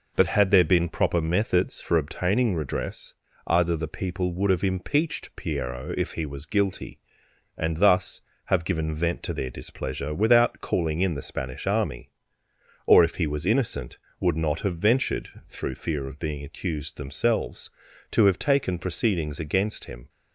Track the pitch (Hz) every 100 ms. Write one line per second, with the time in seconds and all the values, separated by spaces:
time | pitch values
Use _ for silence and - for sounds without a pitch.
0 | _ - 87 104 98 95 80 87 85 -
1 | 92 85 80 90 107 90 - - - 82
2 | 71 - 90 110 120 85 73 69 71 -
3 | - _ _ _ - 87 85 82 78 -
4 | 95 - 92 87 98 92 98 92 - 147
5 | 160 - - - 87 71 62 62 73 -
6 | 85 - 76 69 69 101 98 - 60 -
7 | _ _ _ _ _ - 82 80 101 92
8 | - - _ _ - 92 82 80 80 78
9 | 85 85 - 76 65 73 - - 69 65
10 | 71 78 110 120 120 - - 98 82 78
11 | 92 71 - - 64 64 98 107 90 62
12 | 58 _ _ _ _ _ _ _ - 95
13 | 85 - 78 76 82 127 117 - 62 -
14 | _ _ 90 80 80 78 101 85 104 131
15 | - 62 - - - - 71 64 - 73
16 | 67 69 78 71 71 - 92 76 71 -
17 | 69 - 117 107 65 - - _ - -
18 | _ - 101 90 - 139 - 90 90 -
19 | 113 90 76 73 76 92 104 - - 60
20 | 64 _ _